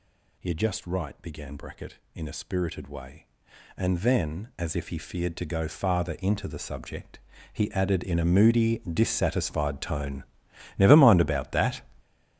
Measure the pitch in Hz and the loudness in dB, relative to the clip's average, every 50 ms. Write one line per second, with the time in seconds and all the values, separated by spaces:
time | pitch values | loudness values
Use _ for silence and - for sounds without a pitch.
0 | _ _ _ _ _ _ _ _ - 92 82 80 107 107 101 - - 87 87 92 | _ _ _ _ _ _ _ _ -4 -4 -2 0 0 -2 -2 -6 -6 -4 -4 -4
1 | 80 69 - _ - 85 76 78 73 69 71 71 - 67 - - - 76 - _ | -4 -6 -10 _ -12 -12 -10 -10 -10 -10 -10 -10 -10 -12 -12 -10 -12 -12 -12 _
2 | _ _ _ - 80 76 73 - - _ 95 92 90 82 - - 71 71 71 67 | _ _ _ -8 -8 -8 -8 -12 -8 _ -2 -2 -2 -2 -4 -8 -12 -10 -10 -10
3 | 65 65 73 78 _ _ _ _ _ _ - - - - - - 95 92 92 85 | -10 -12 -16 -20 _ _ _ _ _ _ -20 -20 -20 -20 -6 -2 0 0 0 2
4 | 95 120 131 110 82 76 78 90 107 - _ - 87 82 - 87 - - 90 78 | 2 2 4 4 2 0 -2 -6 -10 -12 _ -6 -6 -2 -2 -4 -4 -4 -6 -8
5 | - - - 90 87 87 82 - 90 78 82 80 80 78 - - - 95 90 87 | -6 -6 -4 -2 -2 -2 -2 -4 -6 -4 -2 -2 -2 -4 -4 -4 -2 0 0 0
6 | 85 85 78 - - 98 104 101 - 76 73 73 - - 73 67 64 - 78 - | 0 -2 -6 -2 0 0 0 0 -2 -8 -8 -8 -8 -8 -8 -8 -8 -10 -10 -12
7 | - - - - - - - - - - - - 107 - - 95 95 92 98 90 | -12 -14 -20 -20 -20 -20 -20 -20 -20 -14 -2 -2 -2 0 2 0 2 2 2 0
8 | - 95 87 85 82 85 90 95 107 113 117 117 113 113 113 117 - - 82 107 | 0 0 0 2 4 4 6 6 6 6 6 4 2 2 0 -2 -4 -4 0 0
9 | 113 - - - - 82 - 92 - - - 80 73 73 71 69 - - 78 71 | 0 0 0 -2 -2 0 0 -2 -4 -2 -2 -2 -2 -2 -4 -6 -6 -4 -4 -4
10 | 71 71 69 69 - _ _ _ _ _ _ - - - - - 98 101 139 160 | -4 -6 -8 -10 -12 _ _ _ _ _ _ -20 -20 -14 0 4 6 8 8 10
11 | 147 120 101 85 82 73 73 69 67 - - 78 95 120 - - - - - - | 10 8 8 6 4 2 0 -4 -4 -2 -2 0 0 0 -2 -8 -16 -20 -20 -20
12 | _ _ _ _ _ _ _ | _ _ _ _ _ _ _